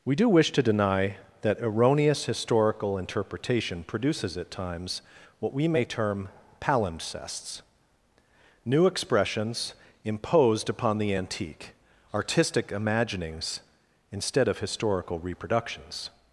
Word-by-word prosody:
We 130 Hz, +3 st, +1 dB
do 225 Hz, +8 st, +5 dB
wish 160 Hz, -7 st, +7 dB
to 145 Hz, -, +4 dB
deny 100 Hz, -3 st, +2 dB, 0.2 s
that 105 Hz, -3 st, +1 dB
erroneous 140 Hz, +6 st, +4 dB
historical 110 Hz, -4 st, +1 dB
interpretation 95 Hz, 0 st, -3 dB
produces 135 Hz, -, -2 dB
at 90 Hz, -, -8 dB
times 90 Hz, -1 st, -6 dB, 0.4 s
what 110 Hz, -, -3 dB
we 145 Hz, +4 st, +1 dB
may 160 Hz, -8 st, +3 dB
term 100 Hz, -4 st, -3 dB, 0.3 s
palimpsests, 80 Hz, -1 st, -2 dB, 1.0 s
new 145 Hz, +10 st, +6 dB
expressions 110 Hz, -, 0 dB, 0.3 s
imposed 110 Hz, +1 st, +3 dB
upon 110 Hz, -4 st, 0 dB
the 105 Hz, -2 st, 0 dB
antique, 95 Hz, -1 st, -6 dB, 0.4 s
artistic 165 Hz, -7 st, +1 dB
imaginings 100 Hz, -6 st, -2 dB, 0.5 s
instead -, -, +1 dB
of -, -, 0 dB
historical 100 Hz, -4 st, -2 dB
reproductions. 90 Hz, +7 st, -4 dB
110 Hz, 105 wpm, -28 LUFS, 95-125 Hz, 1.0 s, wish